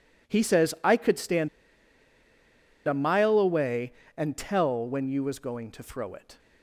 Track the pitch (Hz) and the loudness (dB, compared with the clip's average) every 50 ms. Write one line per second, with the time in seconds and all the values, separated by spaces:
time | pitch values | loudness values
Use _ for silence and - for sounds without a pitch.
0 | _ _ _ _ _ _ - 208 220 - 202 170 160 151 - - - 180 226 240 | _ _ _ _ _ _ 0 0 2 4 4 4 4 2 0 -2 2 2 2 4
1 | - 214 - - - - 180 165 156 156 _ _ _ _ _ _ _ _ _ _ | 4 0 0 0 -2 -2 0 0 0 -2 _ _ _ _ _ _ _ _ _ _
2 | _ _ _ _ _ _ _ _ _ _ _ _ _ _ _ _ _ 151 143 139 | _ _ _ _ _ _ _ _ _ _ _ _ _ _ _ _ _ -2 -2 0
3 | 139 156 175 202 208 220 214 214 202 185 170 156 143 127 120 120 120 123 - _ | 0 2 2 2 4 4 4 4 4 4 2 2 0 0 -2 -2 -4 -6 -12 _
4 | _ - _ - 151 151 135 - - - 202 196 170 139 123 117 117 123 131 139 | _ -20 _ -4 -4 -4 -4 -8 -8 -2 0 0 2 2 0 -2 -4 -4 -4 -4
5 | 135 135 135 139 135 139 131 - - 127 120 120 117 110 - - 113 - - 131 | -4 -2 -2 -2 -2 -4 -6 -6 -8 -8 -8 -8 -10 -12 -14 -18 -18 -12 -8 -8
6 | 110 95 90 - _ _ - _ _ _ _ _ | -8 -8 -10 -16 _ _ -20 _ _ _ _ _